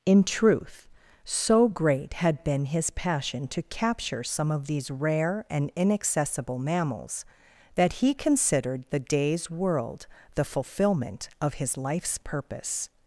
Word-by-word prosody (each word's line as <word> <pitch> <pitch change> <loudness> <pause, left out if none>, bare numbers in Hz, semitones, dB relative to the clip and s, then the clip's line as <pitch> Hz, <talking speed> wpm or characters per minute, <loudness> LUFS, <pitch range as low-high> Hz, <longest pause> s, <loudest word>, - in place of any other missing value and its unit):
In 195 +1 +8
truth, 215 +3 +2 0.4
so 230 +2 +5
great 155 - 0
had 165 -5 +1
been 140 -1 0
his 160 +3 0
passion 140 -6 -3
to 170 +7 -4
capture 225 - -3
some 155 +4 -1
of 150 -2 -2
these 145 -3 -4
rare 155 +8 0
and 145 -1 -1
inaccessible 155 -9 +1
mammals, 145 - -3 0.5
that 180 -1 +4
he 265 +3 +3
considered 135 - +2
the 145 - +1
day's 150 +5 0
world 165 - -2 0.3
the 150 - +1
fulfillment 150 0 -1
of 145 -3 0
his 135 -4 -2
life's 140 +6 -2
purpose. 145 -3 -5
155 Hz, 135 wpm, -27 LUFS, 140-180 Hz, 0.5 s, In